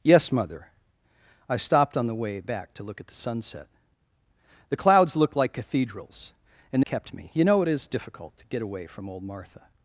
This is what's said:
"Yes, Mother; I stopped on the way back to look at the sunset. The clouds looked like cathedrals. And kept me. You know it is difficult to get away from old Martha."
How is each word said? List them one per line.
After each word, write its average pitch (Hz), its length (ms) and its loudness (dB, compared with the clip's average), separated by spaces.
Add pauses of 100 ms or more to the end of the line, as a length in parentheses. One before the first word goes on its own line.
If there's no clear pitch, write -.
"Yes, 156 280 8
Mother; 92 380 -4 (760)
I 123 100 -2
stopped 143 380 2
on 120 120 0
the 113 80 -4
way 107 240 -6
back 95 340 -10
to - 100 -14
look 104 160 -12
at - 60 -16
the - 80 -20
sunset. 113 540 -8 (1000)
The 143 80 -2
clouds 190 380 6
looked 151 200 2
like 131 180 0
cathedrals. - 800 -6 (400)
And 131 80 2
kept - 320 -2
me. - 220 -16
You 160 100 2
know 196 200 4
it 160 40 -2
is 151 200 -4
difficult - 500 -8
to - 80 -20
get 120 160 -6
away 98 240 -8
from 98 240 -12
old 92 140 -12
Martha." 98 420 -14 (200)